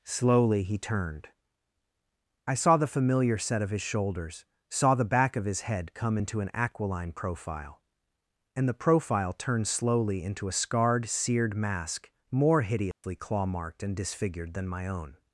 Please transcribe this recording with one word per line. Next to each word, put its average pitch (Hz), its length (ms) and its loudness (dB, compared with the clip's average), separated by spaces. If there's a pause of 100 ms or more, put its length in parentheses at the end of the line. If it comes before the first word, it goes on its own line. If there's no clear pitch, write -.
Slowly 120 600 4
he 101 140 -2
turned. 87 520 -4 (1160)
I 131 60 0
saw 165 240 6
the 151 100 2
familiar 131 500 2
set 107 240 0
of 101 80 -2
his 101 120 -4
shoulders, 90 640 -4 (240)
saw 135 260 4
the 120 100 2
back 127 300 2
of 104 100 -2
his 101 160 -2
head 92 320 -4
come 113 240 -2
into 104 240 -2
an 98 140 -4
aquiline 98 580 -4
profile, 78 680 -8 (760)
and 131 120 0
the 117 60 -2
profile 110 600 2
turned 117 340 -2
slowly 113 560 0
into 98 240 -4
a 92 40 -4
scarred, 117 560 0
seared 117 480 0
mask 101 560 -6 (200)
more 143 300 4
hideously 95 540 -4
claw 101 300 -2
marked 87 360 -6
and 101 140 -4
disfigured 87 580 -6
than 95 140 -6
my 92 200 -6
own. 80 280 -6 (180)